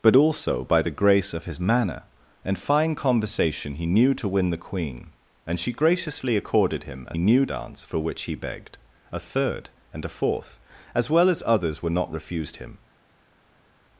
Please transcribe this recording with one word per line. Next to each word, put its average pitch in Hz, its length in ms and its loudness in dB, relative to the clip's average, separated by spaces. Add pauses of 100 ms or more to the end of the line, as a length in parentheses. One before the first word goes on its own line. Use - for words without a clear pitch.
But 110 140 6
also 131 480 2
by 82 180 4
the 80 160 -4
grace 101 360 4
of 82 120 -8
his 80 140 -8
manner, 95 440 0 (400)
and 98 140 -2
fine 156 380 0
conversation 101 800 0
he 82 100 -4
knew 113 300 4
to 120 120 -4
win 92 220 2
the 87 80 -2
Queen, 82 540 -8 (340)
and 87 140 -4
she - 120 -4
graciously 147 640 0
accorded 95 500 0
him 65 240 -10
a - 80 -8
knew 117 300 4
dance 58 380 -8
for 82 140 -2
which 78 240 -4
he 80 100 -4
begged, 58 440 -10 (340)
a 87 80 -4
third, 123 500 -4 (240)
and 78 100 -6
a 82 60 -6
fourth, - 500 -4 (340)
as 120 160 0
well 175 200 6
as - 160 -2
others 87 360 2
were 85 80 0
not 87 220 0
refused 78 440 -6
him. 58 240 -14 (1200)